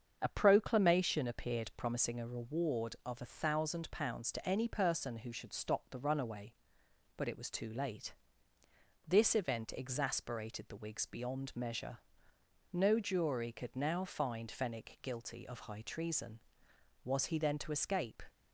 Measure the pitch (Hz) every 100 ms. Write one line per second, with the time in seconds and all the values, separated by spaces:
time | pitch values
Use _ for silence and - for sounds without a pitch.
0 | _ _ - - 208 202 - 220 185 180
1 | 180 156 123 - 123 117 110 - 120 120
2 | - 120 117 123 120 156 170 120 113 -
3 | 127 123 131 - 156 156 156 170 165 -
4 | 139 120 120 - - 202 233 - 185 165
5 | - 113 120 113 - - - 151 _ 127
6 | 143 151 120 101 107 _ _ _ _ _
7 | _ - 143 - 117 - 113 113 135 107
8 | - - _ _ _ _ - - _ _
9 | - 185 226 220 170 117 113 - 127 127
10 | 135 - - 117 110 - 104 - 110 107
11 | - 120 120 131 135 123 120 113 117 123
12 | _ - - _ _ _ _ 175 196 226
13 | 196 185 160 127 117 - 123 131 147 170
14 | 190 - 135 113 113 - 123 113 - -
15 | - 120 - 104 107 120 - 107 - -
16 | 165 160 107 113 - _ - - - -
17 | 120 139 - 160 151 147 - 147 - 190
18 | 117 - - _ _